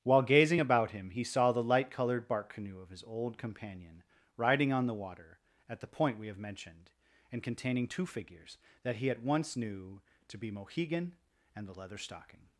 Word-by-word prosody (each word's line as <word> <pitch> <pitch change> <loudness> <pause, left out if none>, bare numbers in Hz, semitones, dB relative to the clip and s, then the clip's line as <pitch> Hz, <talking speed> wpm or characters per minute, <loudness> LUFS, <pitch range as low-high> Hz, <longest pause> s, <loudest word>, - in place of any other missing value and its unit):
While 135 +1 +7
gazing 155 +6 +7
about 120 -7 +4
him, 100 -3 -10
he 120 +7 -4
saw 125 0 +4
the 120 0 0
light 130 +2 +3
colored 125 -2 -1
bark 105 -2 -3
canoe 100 -3 -11
of 95 -1 -18
his 95 -1 -15
old 115 +1 -6
companion 95 -7 -12 0.3
riding 135 +4 +4
on 130 -1 +2
the 120 - -2
water, 90 -4 -12 0.3
at - - -11
the - - -11
point 145 -8 0
we 110 0 -11
have 105 -2 -11
mentioned, 95 -4 -13 0.4
and 120 -1 -7
containing 125 0 -2
two 180 +9 -4
figures, 115 - -12 0.3
that 125 -2 -3
he 135 +4 0
at 120 -2 -4
once 150 +1 0
knew 100 -4 -8 0.3
to - - -13
be 115 -2 -8
Mohegan 170 - -5 0.4
and 105 0 -11
the 95 - -15
Leather 95 +2 -14
Stocking. - - -13
115 Hz, 195 wpm, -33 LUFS, 100-130 Hz, 0.4 s, While